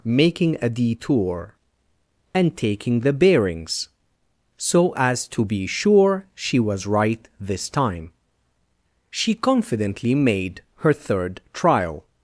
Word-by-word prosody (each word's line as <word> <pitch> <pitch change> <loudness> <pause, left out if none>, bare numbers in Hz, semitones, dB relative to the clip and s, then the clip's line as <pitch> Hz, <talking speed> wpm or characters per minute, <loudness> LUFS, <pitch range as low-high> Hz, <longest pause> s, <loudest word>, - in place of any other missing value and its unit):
Making 160 +7 +2
a 120 - +1
detour, 115 - -2 0.8
and 180 -4 +1
taking 115 +2 -1
the 140 +3 +2
bearings 100 - +2 0.7
so 175 0 +2
as 125 -1 +1
to 120 -2 -2
be 100 -2 -4
sure 195 - +4
she 135 - -1
was 100 -4 -2
right 105 +2 0
this 100 -3 -5
time, 95 - -2 1.0
she 220 - 0
confidently 120 - 0
made 95 -10 0
her 155 -3 +3
third 95 -11 -5
trial. 80 -4 +1
120 Hz, 115 wpm, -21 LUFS, 100-155 Hz, 1.0 s, sure